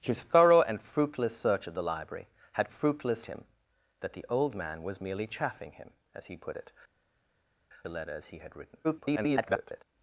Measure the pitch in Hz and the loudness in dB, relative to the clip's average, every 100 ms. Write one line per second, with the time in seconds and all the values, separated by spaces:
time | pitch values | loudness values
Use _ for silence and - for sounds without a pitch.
0 | - 117 - 170 170 170 - 107 - - | 0 -2 6 8 10 8 6 -2 -2 0
1 | 147 147 117 - 113 98 - 82 85 80 | 0 0 -2 0 2 2 0 -4 -2 -4
2 | 78 87 - _ - - 104 - 151 147 | -6 -12 -12 _ -6 -2 -2 0 0 0
3 | 123 110 - - - _ _ _ _ _ | -2 -2 -4 -12 -14 _ _ _ _ _
4 | 92 92 - 123 147 104 80 80 85 98 | -8 -8 -4 0 0 -2 -6 -6 -6 -6
5 | 95 95 110 - 139 - 78 - - _ | -6 -4 -6 -4 -4 -4 -14 -14 -20 _
6 | _ - - 85 - - - - - _ | _ -16 -14 -10 -8 -10 -12 -20 -20 _
7 | _ _ _ _ _ _ _ - 85 85 | _ _ _ _ _ _ _ -14 -10 -8
8 | 78 76 - 82 82 - - - 160 156 | -8 -10 -12 -16 -16 -16 -18 -4 -4 -2
9 | - 147 143 135 - - - - _ _ | -2 -2 0 0 0 -2 -2 -16 _ _